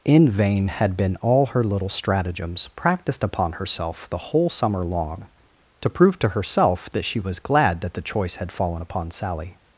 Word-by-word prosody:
In 155 +1 +8
vain 100 -2 +2
had 100 -2 -1
been 95 -1 0
all 130 +4 +4
her 120 0 +1
little 100 -3 -2
stratagems 90 -3 -2
practiced 170 -5 -1
upon - - -1
herself - - -2
the - - -7
whole 165 +3 +3
summer 100 - 0
long, 85 -2 -5 0.5
to - - 0
prove 180 +1 +5
to 115 - +2
herself 90 -2 +1
that - - -3
she - - 0
was 95 -3 -3
glad 135 - +3
that 90 - -6
the - - -7
choice 95 -5 -2
had 90 - -8
fallen 85 -4 -3
upon 85 0 -7
Sally. 90 0 -6
95 Hz, 185 wpm, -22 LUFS, 90-120 Hz, 0.5 s, In